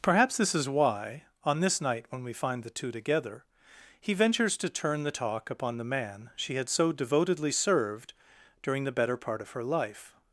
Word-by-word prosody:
Perhaps 235 +8 +6
this 205 -6 +3
is 150 -4 +2
why, 140 -2 +1 0.2
on 145 0 +2
this 185 +1 +4
night 120 -6 -2
when 130 0 -9
we 120 -1 -8
find 125 0 -3
the 115 - -12
two 125 - -5
together, 145 +7 -2 0.6
he 205 - -1
ventures 220 -1 +4
to 185 - -2
turn 150 -3 -1
the 145 - -1
talk 110 -5 -4
upon 120 -2 -4
the 115 - -6
man 115 -3 -4
she 135 - -3
had 130 -2 -2
so 165 -2 +4
devotedly 150 +2 +1
served 115 - +2 0.5
during 135 0 -1
the 135 - -3
better 125 0 +1
part 110 -2 -5
of - - -12
her 120 - -6
life. 125 -6 -3
135 Hz, 200 wpm, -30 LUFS, 120-165 Hz, 0.6 s, Perhaps